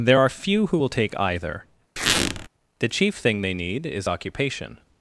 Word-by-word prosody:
There 130 +2 +8
are 135 -1 +6
few 200 +7 +1
who 175 -1 +1
will 135 -5 +1
take 115 -4 -1
either: 90 -3 -2 1.1
the 120 - +1
chief 195 - +2
thing 105 -4 +1
they 95 0 0
need 90 +1 -5
is 100 - -4
occupation. 100 +10 -4
120 Hz, 170 wpm, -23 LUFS, 95-140 Hz, 1.1 s, There